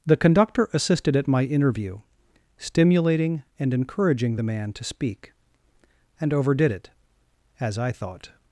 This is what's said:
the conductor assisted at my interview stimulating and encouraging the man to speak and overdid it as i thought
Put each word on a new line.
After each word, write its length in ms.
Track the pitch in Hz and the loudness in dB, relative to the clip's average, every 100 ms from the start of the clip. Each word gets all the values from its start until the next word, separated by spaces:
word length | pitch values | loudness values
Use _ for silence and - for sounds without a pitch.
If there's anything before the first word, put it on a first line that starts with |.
the 140 | - 156 | 2 4
conductor 500 | 170 165 214 - 220 | 6 6 4 0 -2
assisted 420 | 156 - 175 - | -2 0 0 2
at 120 | 139 139 | 0 2
my 160 | 131 | 0
interview 560 | 131 147 143 110 98 101 _ _ _ _ _ _ | 0 2 0 0 -8 -10 _ _ _ _ _ _
stimulating 880 | - - 175 180 165 160 165 165 _ _ | -4 2 4 4 2 0 -2 -4 _ _
and 120 | 135 | -2
encouraging 680 | 127 127 - 190 127 120 113 | -2 -4 -2 0 0 -2 -2
the 80 | |
man 280 | 113 110 104 | -4 -4 -8
to 100 | - | -10
speak 500 | - - 131 104 - _ _ _ _ _ _ _ _ _ | -14 -8 -8 -8 -20 _ _ _ _ _ _ _ _ _
and 100 | 151 | -2
overdid 400 | 147 135 139 151 | 0 0 2 0
it 200 | 92 - _ _ _ _ _ _ _ | -2 -12 _ _ _ _ _ _ _
as 200 | 117 104 | -6 -4
i 120 | 123 | -6
thought 380 | 120 95 90 - _ _ | -6 -12 -14 -20 _ _